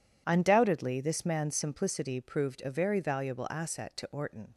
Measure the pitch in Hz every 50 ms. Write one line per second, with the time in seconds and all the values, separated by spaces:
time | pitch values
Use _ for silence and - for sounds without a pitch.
0 | _ _ _ _ _ - 170 180 175 190 196 226 247 214 165 - 123 127 127 131
1 | 135 156 160 - - 175 160 156 151 151 - - - 151 139 - - 117 - -
2 | 147 135 127 127 - - - 156 143 135 127 - - 135 131 156 175 202 208 196
3 | 156 151 139 135 135 135 127 123 123 - - 156 165 156 - - 110 - _ -
4 | - - - 139 147 - - 214 202 104 110